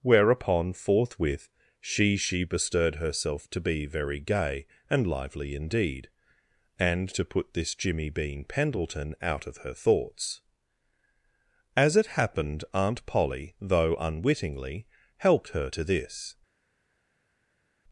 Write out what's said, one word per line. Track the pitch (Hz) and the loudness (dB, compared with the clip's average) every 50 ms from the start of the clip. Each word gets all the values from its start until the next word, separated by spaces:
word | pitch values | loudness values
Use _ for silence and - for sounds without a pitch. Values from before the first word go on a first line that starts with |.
Whereupon, | - 123 117 104 101 110 127 - - - 90 85 85 90 90 | 6 8 8 8 8 6 4 2 2 2 2 2 2 0 -4
forthwith, | - - - 98 104 123 - - - 85 73 69 71 - _ _ _ _ _ _ _ | -4 2 4 4 4 4 0 -2 -2 0 0 0 -2 -6 _ _ _ _ _ _ _
she | - - - - 104 101 101 | -10 -6 2 4 4 4 4
she | 95 - - 95 90 90 | 2 0 -2 -2 -2 -2
bestirred | 85 90 85 - - - 87 82 82 73 | 0 -2 -2 -2 0 2 2 2 2 0
herself | 78 82 78 71 - - 80 73 71 - _ | -2 -4 -4 -4 -2 -4 -4 -4 -4 -8 _
to | - 92 | -8 -4
be | 85 87 82 76 73 | -2 -2 -2 -2 -4
very | 71 78 78 73 71 73 71 | -4 -4 -4 -4 -2 -4 -6
gay | 73 - 104 101 85 71 69 69 69 _ _ _ _ _ | -4 -2 -2 0 0 -2 -4 -6 -10 _ _ _ _ _
and | - 139 117 | 0 0 2
lively | 87 73 65 67 69 - 73 71 71 71 | 0 -2 -2 -4 -8 -8 -8 -6 -6 -6
indeed, | 71 78 80 117 117 101 78 65 65 - - _ _ _ _ _ _ _ _ _ _ _ _ _ - | -6 -6 -2 0 0 0 0 -2 -6 -12 -18 _ _ _ _ _ _ _ _ _ _ _ _ _ 0
and | 92 90 87 90 95 | 0 2 2 0 -2
to | 95 - - 85 | -4 -4 -4 -6
put | _ - 92 - _ - | _ -2 -4 -4 _ -6
this | 85 80 - - | -6 -4 -4 -6
Jimmy | - - 95 85 80 78 76 | -4 -4 -2 -2 -2 -4 -6
Bean | 76 80 76 73 71 71 69 | -4 -6 -6 -6 -6 -10 -12
Pendleton | - - 135 147 151 120 98 82 - - 78 71 78 80 _ | -6 -4 -2 -2 -2 -2 -4 -4 -4 -6 -8 -8 -8 -8 _
out | - 87 76 76 - | -6 -4 -4 -4 -8
of | - - - | -12 -16 -12
her | - 65 - | -12 -12 -12
thoughts. | - - 113 107 80 58 - - - - - - - _ _ _ _ _ _ _ _ _ _ _ _ _ _ _ _ _ _ _ _ _ _ _ _ _ _ _ | 0 2 4 4 4 2 -6 -10 -12 -10 -10 -10 -14 _ _ _ _ _ _ _ _ _ _ _ _ _ _ _ _ _ _ _ _ _ _ _ _ _ _ _
As | 135 139 156 156 | 4 4 6 6
it | 214 220 - - - | 4 2 2 0 0
happened, | 120 107 - - 76 73 76 80 - - | 0 0 0 -2 -2 -2 -4 -6 -8 -4
Aunt | - 95 95 101 123 - - | 0 0 2 2 0 -4 -8
Polly, | - - 110 85 69 65 65 71 69 - _ | -2 0 2 2 2 -2 -8 -10 -14 -14 _
though | 104 92 95 85 82 80 82 | -2 2 4 4 4 4 2
unwittingly, | - 82 80 80 80 90 135 151 - - 78 71 67 65 65 71 92 - _ _ _ _ _ _ | 0 -2 -4 -4 0 0 0 0 0 -2 -6 -6 -6 -8 -8 -8 -10 -12 _ _ _ _ _ _
helped | _ - 190 170 127 - - | _ 4 4 4 4 2 -4
her | - 82 71 65 | -4 -4 -4 -4
to | - - 80 | -4 -6 -2
this. | 85 95 78 60 - - - - - - _ _ _ _ _ _ _ _ _ _ _ _ _ _ _ _ _ _ _ _ _ _ _ _ _ _ _ _ _ _ - | 0 0 0 -2 -6 -12 -14 -14 -14 -16 _ _ _ _ _ _ _ _ _ _ _ _ _ _ _ _ _ _ _ _ _ _ _ _ _ _ _ _ _ _ -20